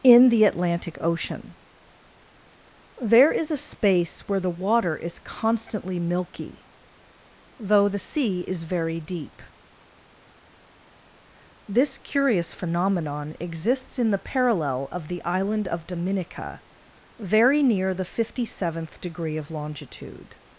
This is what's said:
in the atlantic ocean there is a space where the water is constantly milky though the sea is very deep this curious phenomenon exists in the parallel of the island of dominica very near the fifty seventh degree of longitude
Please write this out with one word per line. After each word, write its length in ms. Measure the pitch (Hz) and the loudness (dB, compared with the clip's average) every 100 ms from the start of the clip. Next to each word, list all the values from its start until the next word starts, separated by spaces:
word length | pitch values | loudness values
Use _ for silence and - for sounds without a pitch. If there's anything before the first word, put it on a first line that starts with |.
in 260 | 262 240 254 | 10 8 8
the 160 | 220 | 6
atlantic 520 | 214 - 175 170 - - | 4 4 0 0 -4 -2
ocean 560 | 170 165 - 160 - 170 - - - - - - - - - - - - - - | -2 -2 -4 -8 -10 -20 -20 -20 -20 -20 -20 -20 -20 -20 -20 -20 -20 -20 -20 -6
there 320 | 226 233 302 | 4 6 6
is 200 | 320 311 | 4 -2
a 160 | 302 - | -4 -6
space 540 | - 202 180 170 - | 0 2 4 0 -6
where 180 | - 196 | -4 -2
the 100 | 180 | -2
water 480 | 170 190 233 190 156 | -4 0 0 0 -4
is 220 | 170 - | -6 -8
constantly 800 | - - 220 233 - 214 185 180 | -16 -4 -2 -2 -2 -6 -4 -4
milky 680 | 170 175 175 - 151 - - - - - - _ - - - - | 0 -2 -2 -8 -10 -12 -20 -20 -20 -20 -20 _ -20 -20 -20 -12
though 280 | 202 208 202 | 2 4 4
the 120 | 196 | 0
sea 400 | - 302 240 180 - | -4 -2 0 -2 -4
is 160 | 180 | -6
very 360 | 160 180 165 165 | -2 -2 -2 -4
deep 440 | 160 175 139 - - - - - - - - - - - - - - - - - - - - - - - - | -6 -6 -8 -14 -20 -20 -20 -20 -20 -20 -20 -20 -20 -20 -20 -20 -20 -20 -20 -20 -20 -20 -20 -20 -20 -20 0
this 300 | 202 294 - | 2 2 -2
curious 560 | - 285 277 196 170 | -4 0 2 2 0
phenomenon 800 | - 170 170 190 190 151 147 147 - | -4 -2 0 2 0 -2 -6 -8 -8
exists 580 | 175 165 185 269 - - | -8 -4 0 0 -2 -2
in 140 | 226 | 0
the 60 | 202 | 0
parallel 720 | - 269 254 190 147 131 135 | -2 0 2 2 0 -2 -4
of 180 | 175 151 | -6 -6
the 160 | 175 | -6
island 440 | - 185 196 214 202 | -2 -2 0 -2 -2
of 180 | 170 - | -4 -4
dominica 720 | 175 175 196 175 - 73 69 - - - - - - | -4 -2 -2 -4 -8 -10 -10 -18 -20 -20 -20 -20 -12
very 440 | 190 214 240 294 | 0 4 4 4
near 320 | 277 196 190 | 2 2 0
the 100 | 180 | -2
fifty 400 | 185 - 220 - | -4 -2 -4 -2
seventh 560 | 233 - 170 160 165 - | -6 -4 -4 -4 -8 -8
degree 380 | 175 165 165 156 | -10 -4 -4 -4
of 120 | 147 | -4
longitude 840 | 156 151 147 131 - - - - - - | -6 -6 -8 -12 -12 -12 -12 -18 -20 -20